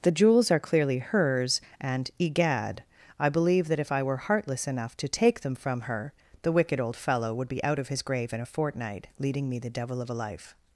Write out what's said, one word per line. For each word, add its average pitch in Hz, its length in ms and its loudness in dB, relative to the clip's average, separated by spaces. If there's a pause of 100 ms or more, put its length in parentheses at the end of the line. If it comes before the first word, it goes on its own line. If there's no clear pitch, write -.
The 175 80 6
jewels 220 380 6
are 165 100 4
clearly 143 380 2
hers, 131 640 0 (180)
and, 131 380 -2
egad, 143 680 0 (360)
I 147 100 2
believe 170 380 2
that 156 120 0
if 147 120 -4
I 139 100 0
were 135 160 0
heartless 170 500 -2
enough 123 300 -4
to 143 100 -6
take 233 340 2
them 131 140 -2
from 123 260 -4
her, 113 300 -6 (300)
the 165 100 0
wicked 165 280 2
old 117 180 -4
fellow 117 380 -2
would 127 140 -6
be 127 140 -4
out 147 140 0
of 135 120 -6
his 135 120 -4
grave 123 320 -4
in 113 80 -6
a 120 60 -8
fortnight, 123 580 -4 (140)
leading 139 280 -2
me 123 120 -2
the 120 100 -8
devil 123 320 -6
of 120 80 -6
a 123 60 -4
life. 107 400 -8 (200)